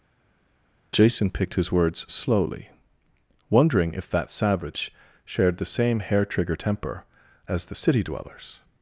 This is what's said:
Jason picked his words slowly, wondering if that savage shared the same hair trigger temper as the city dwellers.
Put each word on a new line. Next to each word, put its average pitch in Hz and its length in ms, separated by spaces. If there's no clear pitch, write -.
Jason 110 340
picked - 280
his 90 180
words 85 340
slowly, - 640
wondering 113 460
if - 160
that 82 200
savage 90 640
shared 90 320
the 92 80
same 120 360
hair 101 220
trigger 90 320
temper 80 520
as 90 200
the - 100
city 131 280
dwellers. - 580